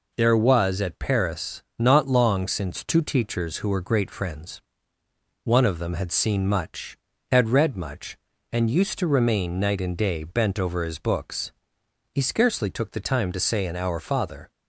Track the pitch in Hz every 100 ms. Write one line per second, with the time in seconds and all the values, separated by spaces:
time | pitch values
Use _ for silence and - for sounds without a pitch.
0 | _ - 117 113 117 123 98 95 92 -
1 | - 127 87 80 - - _ - 120 143
2 | 135 127 117 98 95 - 95 - - 165
3 | 156 135 110 - 82 - 104 95 87 110
4 | 98 - 92 73 82 - _ _ _ _
5 | _ _ _ _ - 123 120 82 85 87
6 | 90 - 113 101 95 101 80 - - -
7 | _ _ _ 127 113 131 156 104 76 -
8 | - - _ _ _ 117 113 139 196 -
9 | 170 139 120 107 87 90 101 98 90 87
10 | 104 82 80 - 110 98 92 87 82 80
11 | 117 90 - - - _ _ _ _ _
12 | _ - 131 - - - 101 - 107 107
13 | - 131 95 90 - 110 92 87 92 85
14 | - 135 92 73 76 _